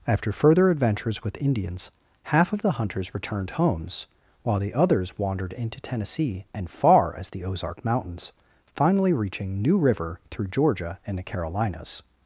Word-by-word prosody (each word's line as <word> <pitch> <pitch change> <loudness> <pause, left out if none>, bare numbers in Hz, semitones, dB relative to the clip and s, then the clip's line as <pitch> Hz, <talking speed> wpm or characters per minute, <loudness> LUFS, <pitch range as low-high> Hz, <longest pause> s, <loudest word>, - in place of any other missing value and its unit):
After 110 -1 +1
further 160 - +6
adventures 115 - 0
with 105 +3 -6
Indians 95 -11 -2 0.3
half 170 +6 +3
of 205 - -1
the 205 - +3
hunters 95 - -4
returned 100 -1 -5
homes; 90 - -1 0.4
while 100 - +1
the 100 +1 -4
others 130 - +2
wandered 95 -2 -3
into 115 +4 -7
Tennessee 115 - -2
and 95 -5 -7
far - - +5
as 95 - -8
the 95 -1 -9
Ozark 95 +1 -6
Mountains, 95 -8 -3 0.4
finally 190 +1 +4
reaching 100 - -3
New 170 - +4
River 100 - +1
through 100 +2 -5
Georgia 95 - 0
and 100 -2 -5
the 90 - -7
Carolinas. 90 0 -3
105 Hz, 155 wpm, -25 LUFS, 95-135 Hz, 0.4 s, further